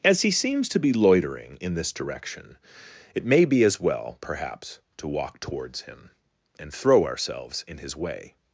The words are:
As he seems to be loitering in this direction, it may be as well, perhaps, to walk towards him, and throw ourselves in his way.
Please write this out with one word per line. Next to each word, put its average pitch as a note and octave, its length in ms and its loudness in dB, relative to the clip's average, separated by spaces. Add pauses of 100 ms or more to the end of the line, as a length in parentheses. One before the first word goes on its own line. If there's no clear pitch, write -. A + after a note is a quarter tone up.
As F#3+ 200 4
he G#3+ 80 2
seems C4+ 380 -2
to G3+ 100 -2
be C#3+ 140 2
loitering C#2+ 680 2
in F2+ 140 -4
this E2 180 -4
direction, - 640 -10 (560)
it F2+ 100 -4
may D3 220 6
be C3 180 4
as G#2 160 4
well, A#1 400 -4
perhaps, - 600 -10 (160)
to D#2 120 -12
walk C#2+ 340 -6
towards B1+ 400 -10
him, - 300 -20 (460)
and D#2 160 -14
throw B2+ 320 6
ourselves B1 640 -8
in D2 120 -14
his C#2 180 -12
way. C2+ 380 -10 (180)